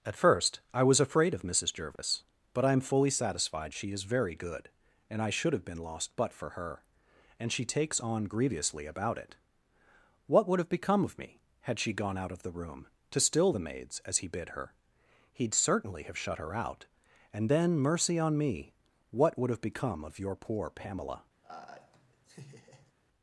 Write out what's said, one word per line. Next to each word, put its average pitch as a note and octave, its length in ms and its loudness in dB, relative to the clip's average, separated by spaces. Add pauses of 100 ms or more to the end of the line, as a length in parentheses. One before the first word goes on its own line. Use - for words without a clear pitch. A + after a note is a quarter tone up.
At G#2 100 -6
first - 460 4 (120)
I B2 100 4
was C3+ 160 8
afraid D#3+ 340 4
of F#2 100 -6
Missus F2 280 0
Jervis; - 520 -6 (320)
but B2 100 4
I C3+ 60 6
am C3 100 6
fully C#3 300 4
satisfied E2+ 600 -2
she G2+ 200 -8
is G2+ 100 -4
very G2+ 320 0
good, D#2+ 360 -8 (420)
and A2 100 -4
I A2 80 0
should D#3+ 240 0
have G2 120 -4
been F2 120 -10
lost E2 380 -8
but - 180 -2
for - 180 -10
her; E2+ 320 -10 (560)
and A#2 140 -4
she B2 120 -2
takes D#3 340 -2
on A2+ 260 0
grievously F#2 640 0
about F#2+ 320 -4
it. - 180 -14 (880)
What F3+ 220 6
would F3+ 120 2
have E3+ 100 -2
become F#3+ 340 2
of - 140 -4
me, - 240 -16 (200)
had A#2+ 180 -4
she A2+ 120 -2
gone G2 240 -2
out F#2 160 -4
of F2 120 -10
the F2+ 80 -6
room, E2 360 -10 (240)
to C#3 80 0
still F3 320 4
the B2+ 100 0
maids, C2+ 460 -10
as - 140 -2
he F#2+ 80 -4
bid E2 240 -8
her! C2+ 240 -10 (580)
He'd A2+ 220 -2
certainly F2+ 480 2
have - 140 -10
shut F2 200 -4
her D#2+ 160 -8
out, E2 320 -4 (480)
and A2 160 0
then, E3 320 4
mercy E3 400 2
on D#3 160 2
me! B2+ 380 -2 (380)
what C#3+ 260 4
would B2 100 0
have A#2 140 -2
become G#2 420 -4
of D#2 160 -12
your G2 160 -4
poor G#2 340 -4
Pamela? F2 540 -8 (2000)